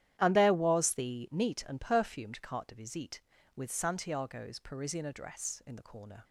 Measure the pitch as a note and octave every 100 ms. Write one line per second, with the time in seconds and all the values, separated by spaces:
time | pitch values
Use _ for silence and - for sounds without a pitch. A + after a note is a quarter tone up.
0 | _ _ F3+ F#3+ G3+ F3 E3 E3 E3 -
1 | B2 B2 A#2+ D#3+ A#3+ - - C3+ - A#3
2 | G#3+ - G#2+ A#2 - B2 - A2 A2+ E3+
3 | C3 - _ _ _ - C3 - E3+ F#3
4 | - C#3+ C3+ A#2+ A2+ A#2+ - C3+ C#3+ E3+
5 | D3+ C#3 - - - - - A#2+ - A2+
6 | G#2 G2+ -